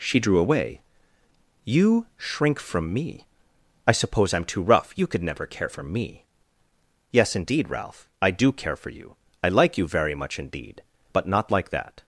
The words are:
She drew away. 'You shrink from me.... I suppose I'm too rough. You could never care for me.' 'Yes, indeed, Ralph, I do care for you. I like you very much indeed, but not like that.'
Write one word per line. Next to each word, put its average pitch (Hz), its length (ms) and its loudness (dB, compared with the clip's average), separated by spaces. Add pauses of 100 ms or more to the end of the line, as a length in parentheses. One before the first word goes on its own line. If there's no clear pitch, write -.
She - 160 2
drew 104 200 4
away. 87 420 0 (800)
'You 214 520 2
shrink - 460 -2
from 82 320 -4
me.... 143 340 -6 (580)
I 120 60 6
suppose 107 420 0
I'm 85 120 -4
too - 180 -6
rough. 90 320 2
You 185 120 -4
could 92 140 -6
never 78 240 -6
care - 220 -8
for - 160 -10
me.' 92 400 -8 (880)
'Yes, 117 240 4
indeed, 113 320 -2
Ralph, - 400 -10 (140)
I 190 100 6
do 131 220 4
care 76 240 -6
for - 140 -14
you. - 260 -20 (260)
I 90 60 2
like 143 280 4
you 87 100 0
very 76 280 -2
much 69 240 -8
indeed, 65 440 -12 (280)
but 92 160 0
not 101 240 0
like 95 200 0
that.' - 220 -6 (160)